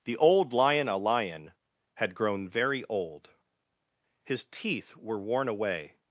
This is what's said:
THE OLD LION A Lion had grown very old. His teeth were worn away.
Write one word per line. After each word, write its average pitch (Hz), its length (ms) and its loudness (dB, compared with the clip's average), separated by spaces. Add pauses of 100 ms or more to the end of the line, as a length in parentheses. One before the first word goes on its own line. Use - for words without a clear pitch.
THE 117 140 -4
OLD 170 340 6
LION 139 380 4
A 98 80 0
Lion 95 540 0 (440)
had 101 200 -4
grown 98 340 -2
very 127 400 -2
old. 85 400 -6 (960)
His 127 200 -4
teeth - 520 -8
were 110 240 -6
worn 120 280 -2
away. 101 480 -4 (140)